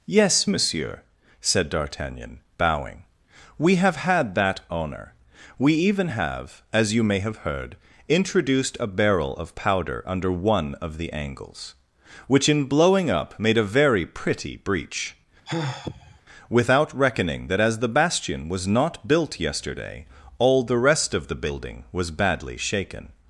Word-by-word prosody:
"Yes, 205 -2 +5
monsieur," 200 - 0 0.4
said - - +2
D'Artagnan, 65 -3 -7 0.2
bowing, - - -1 0.6
"we 175 +6 +5
have 185 -2 +3
had 155 - +1
that 95 -1 +1
honor. 80 -7 -8 0.5
We 145 +5 +4
even 195 +3 +2
have, 65 - -6
as 110 -1 +2
you 115 -1 +2
may 100 -2 +2
have 110 +2 -7
heard, 65 -4 -6 0.3
introduced 150 -6 +1
a 120 - -2
barrel 100 -8 +1
of - - -11
powder - - -2
under 95 0 -2
one 90 -6 0
of 80 -1 -10
the 85 -1 -7
angles, 70 -3 -10 0.5
which 140 +3 +5
in 150 -1 +4
blowing 170 +7 +4
up - - -2
made 110 +2 +2
a 110 -1 +1
very 140 - +4
pretty - - -5
breach. - - -5 1.3
Without 130 +6 +3
reckoning 90 - 0
that 95 - 0
as 110 0 +2
the 125 - 0
bastion 115 - 0
was 95 +1 -4
not 125 +11 0
built 150 - +1
yesterday 75 -4 -6 0.3
all 130 +1 +5
the 125 0 0
rest 145 +4 +3
of - - -4
the - - -6
building 70 -3 -8
was 90 -2 -4
badly 65 -4 -1
shaken." - - -5
110 Hz, 145 wpm, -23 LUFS, -, 1.3 s, Yes